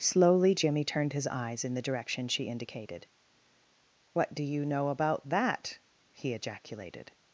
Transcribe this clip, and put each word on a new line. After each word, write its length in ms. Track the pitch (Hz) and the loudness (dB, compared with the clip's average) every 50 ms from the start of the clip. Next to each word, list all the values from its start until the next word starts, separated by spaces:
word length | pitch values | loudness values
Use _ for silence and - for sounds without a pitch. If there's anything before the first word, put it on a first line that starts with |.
Slowly 540 | - - - 185 180 175 180 185 185 190 196 | -2 4 6 8 8 8 8 8 6 6 4
Jimmy 280 | - - 151 147 151 147 | 4 2 2 2 2 0
turned 300 | - - 151 147 143 139 | 0 0 0 0 0 0
his 140 | 143 135 | -2 -2
eyes 360 | 135 - 127 120 117 117 117 - | -2 -4 -4 -4 -4 -6 -6 -4
in 120 | 127 123 | -4 -4
the 60 | 127 | -4
direction 460 | 123 139 131 120 117 - - - 123 | -2 -2 -4 -4 -4 -6 -6 -4 -2
she 180 | 117 - - 131 | -2 -2 -2 -2
indicated. 600 | 110 120 117 120 - - 117 107 - 87 85 - _ _ _ _ _ _ _ _ _ _ _ _ _ _ _ _ _ _ _ _ _ _ | -4 -6 -6 -8 -8 -10 -12 -10 -10 -12 -14 -14 _ _ _ _ _ _ _ _ _ _ _ _ _ _ _ _ _ _ _ _ _ _
"What 200 | 170 - - - | 0 0 0 -2
do 100 | 156 147 | -4 -4
you 220 | 143 147 147 143 | -2 -2 -2 0
know 220 | 147 143 139 143 | 0 0 0 0
about 400 | 143 139 127 156 156 151 - - | 0 0 0 2 0 0 -2 -2
that?" 500 | 135 160 196 247 226 156 - - - - - _ _ _ _ _ _ _ | 0 0 2 2 0 -2 -4 -8 -12 -14 -14 _ _ _ _ _ _ _
he 200 | - - 135 117 | -8 -6 -4 -4
ejaculated. 800 | 107 - 117 104 - - - 120 107 95 87 - 58 - - _ _ _ _ | -4 -6 -10 -10 -10 -14 -14 -12 -12 -12 -14 -14 -16 -18 -18 _ _ _ _